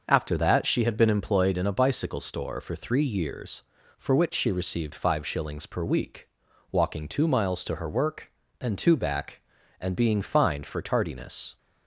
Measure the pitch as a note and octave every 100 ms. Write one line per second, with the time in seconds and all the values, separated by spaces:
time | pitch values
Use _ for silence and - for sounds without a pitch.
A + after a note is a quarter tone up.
0 | - C3+ - E2 E2+ A#2+ - - A#2 G#2+
1 | A2+ G#2 - G2 F#2 F2+ G2 G2 C3 -
2 | - D2 - - C2+ A#1+ - E2 - C3
3 | D3 G2+ D2+ - - - _ _ _ _
4 | - C3+ E3+ - A#2+ F2+ - E2+ D#2 -
5 | - D#2+ D2+ F2 D#2 D2 - F2+ F2 D#3+
6 | - - - _ _ _ _ F2+ E2 D#2
7 | D#2 - E3 B2+ G2 F2+ - E2 D#2+ G2
8 | D3+ - - _ _ _ B2 G2 - D3+
9 | E2+ C#2+ - - _ _ _ _ F#2+ F#2
10 | A#2 G#2+ - D3+ A2 D2 - E2+ - B2
11 | F2+ B1+ B1 - - - _ _